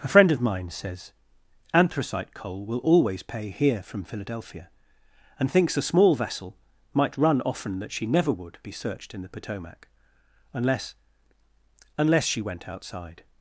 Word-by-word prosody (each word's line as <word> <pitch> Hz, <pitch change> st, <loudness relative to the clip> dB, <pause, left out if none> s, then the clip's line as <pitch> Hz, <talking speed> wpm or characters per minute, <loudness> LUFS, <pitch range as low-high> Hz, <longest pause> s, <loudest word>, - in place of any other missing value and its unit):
A -, -, -3 dB
friend 200 Hz, -3 st, +9 dB
of 140 Hz, -5 st, +1 dB
mine 95 Hz, -7 st, -2 dB
says, 90 Hz, -1 st, -9 dB, 0.6 s
anthracite -, -, +2 dB
coal 95 Hz, +2 st, -9 dB
will 115 Hz, +3 st, -3 dB
always 160 Hz, -, +4 dB
pay 105 Hz, 0 st, -8 dB
here 135 Hz, -5 st, +1 dB
from 100 Hz, 0 st, -8 dB
Philadelphia, 110 Hz, +4 st, -10 dB, 0.7 s
and 135 Hz, +1 st, 0 dB
thinks 185 Hz, -3 st, +4 dB
a -, -, +3 dB
small 185 Hz, -1 st, +6 dB
vessel 100 Hz, -7 st, -6 dB, 0.3 s
might -, -, +1 dB
run 155 Hz, -2 st, +5 dB
often 115 Hz, -7 st, -4 dB
that 105 Hz, -, -9 dB
she 110 Hz, -, -4 dB
never 160 Hz, +4 st, +3 dB
would 90 Hz, -8 st, -9 dB
be -, -, -12 dB
searched -, -, -8 dB
in -, -, -9 dB
the 90 Hz, -, -12 dB
Potomac, 95 Hz, -4 st, -11 dB, 0.6 s
unless 125 Hz, 0 st, -1 dB, 1.0 s
unless 155 Hz, +1 st, +4 dB
she 110 Hz, -, 0 dB
went 90 Hz, -5 st, -9 dB
outside. 85 Hz, -2 st, -12 dB
115 Hz, 155 wpm, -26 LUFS, 95-145 Hz, 1.0 s, friend